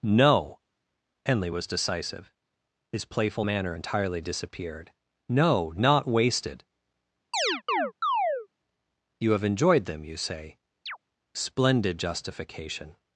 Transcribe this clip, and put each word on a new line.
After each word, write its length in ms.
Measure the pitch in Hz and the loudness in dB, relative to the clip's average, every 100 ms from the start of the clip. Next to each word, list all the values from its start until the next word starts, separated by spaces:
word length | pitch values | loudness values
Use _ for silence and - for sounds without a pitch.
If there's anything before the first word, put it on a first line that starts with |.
"No." 560 | 110 110 143 117 73 - _ _ _ _ _ _ - | 4 6 8 6 2 -14 _ _ _ _ _ _ 0
Henley 240 | 123 90 | 0 0
was 180 | 85 - | -4 -4
decisive. 640 | - - 87 - 92 - _ _ _ _ _ _ | -4 -2 -4 -6 -12 -18 _ _ _ _ _ _
His 160 | 110 - | -8 -4
playful 400 | - 107 - | -2 -2 0
manner 320 | 104 104 95 | -2 -2 -2
entirely 480 | 85 - 107 98 87 | -6 -4 -2 0 -2
disappeared. 720 | 85 85 87 - 85 78 85 _ _ _ - | -6 -8 -8 -8 -10 -10 -16 _ _ _ -2
"No, 440 | 123 165 113 82 82 | 2 4 2 0 2
not 280 | 127 147 | 4 4
wasted. 600 | 127 113 120 - - 71 _ _ _ _ _ _ _ 960 539 302 - 453 571 - 1077 960 719 539 427 _ _ _ _ _ _ _ | 4 2 2 0 -6 -12 _ _ _ _ _ _ _ -4 -2 -2 -2 -2 -2 -2 -2 0 0 -4 -8 _ _ _ _ _ _ _
You 140 | 110 | 0
have 100 | 104 | 2
enjoyed 440 | 104 101 165 165 90 | 2 2 4 4 2
them, 180 | 78 | -10
you 120 | 78 80 | -10 -10
say. 420 | - 80 78 _ _ _ - - _ _ _ | -8 -8 -12 _ _ _ -18 -18 _ _ _
Splendid 640 | - - - 131 131 98 85 | -10 -6 2 4 4 2 -2
justification. 1000 | 87 85 - - 82 - 80 - 78 - _ | -4 -4 -8 -10 -12 -10 -10 -10 -12 -18 _